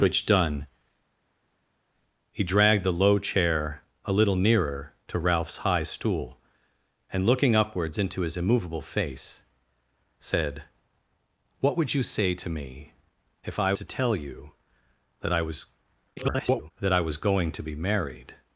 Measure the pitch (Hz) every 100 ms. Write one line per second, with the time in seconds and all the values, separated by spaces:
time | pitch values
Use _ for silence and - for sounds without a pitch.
0 | 98 - - 98 82 73 69 _ _ _
1 | _ _ _ _ _ _ _ _ _ _
2 | _ _ _ - 90 98 104 104 95 87
3 | 98 101 - 98 87 80 76 73 _ _
4 | - 101 104 92 101 113 73 71 71 _
5 | - 90 87 85 82 - 101 90 76 -
6 | 113 85 65 - _ _ _ _ _ _
7 | _ 95 98 127 135 110 104 90 82 78
8 | 98 98 85 85 90 120 90 80 - -
9 | 80 65 - - _ _ _ _ _ _
10 | _ _ - 90 76 71 - _ _ _
11 | _ _ _ _ _ _ 139 139 147 143
12 | 120 - 95 90 90 78 69 69 76 _
13 | _ _ _ _ - - 95 98 98 -
14 | 123 98 71 65 73 _ _ _ _ _
15 | _ _ 87 85 82 80 - _ _ _
16 | _ - - 131 - 127 - _ 98 90
17 | 82 76 104 98 82 - 78 76 90 104
18 | 73 64 64 - _